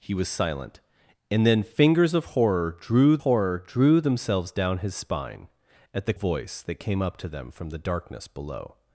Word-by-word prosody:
He 100 - -7
was 95 0 -2
silent. 75 -6 -5 0.5
And 110 +2 +2
then 115 -1 +5
fingers 160 +10 +4
of 165 - +1
horror 90 -9 0
drew 135 - +5
horror 100 -11 0
drew 145 - +4
themselves 110 - -2
down 95 -2 -2
his 100 -1 -6
spine - - -8 0.5
at - - -5
the - - 0
voice - - -5
that - - -7
came 95 -2 -4
up 95 +3 -4
to 90 - -9
them 70 -6 -12
from 85 -3 -12
the 80 - -9
darkness 85 +1 -7
below. 70 0 -12
100 Hz, 180 wpm, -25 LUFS, 85-125 Hz, 0.5 s, then